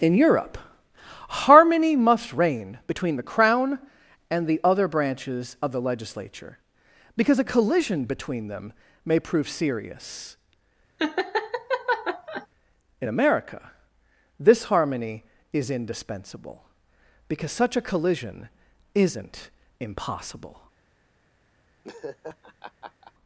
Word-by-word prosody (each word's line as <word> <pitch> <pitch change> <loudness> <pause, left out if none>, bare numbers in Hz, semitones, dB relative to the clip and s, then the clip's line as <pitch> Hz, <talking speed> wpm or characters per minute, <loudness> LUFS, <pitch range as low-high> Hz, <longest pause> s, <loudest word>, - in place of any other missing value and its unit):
In 165 +2 +4
Europe, 315 +8 +3 0.7
harmony 320 +2 +8
must 235 -2 +3
reign 120 - -1
between 165 -6 -3
the 120 - -7
Crown 240 - +3 0.5
and 170 0 -2
the 160 0 0
other 190 +2 +4
branches 130 -5 -4
of 145 - -3
the 130 - -4
legislature, 120 -4 -8 0.6
because 250 +5 +3
a 270 - +2
collision 235 - 0
between 125 -3 -7
them 105 +1 -12 0.3
may 160 0 +2
prove 160 -3 -3
serious; 115 - -7 2.6
in - - -4
America, - - -1 0.7
this 230 -1 +6
harmony 125 - -1 0.3
is 140 -3 -3
indispensable, 115 -5 -10 0.6
because 155 -1 -6
such 245 +1 0
a 245 - +1
collision 170 - -4 0.4
isn't 195 -4 -2 0.3
impossible. - - -11
160 Hz, 90 wpm, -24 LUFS, -, 2.6 s, harmony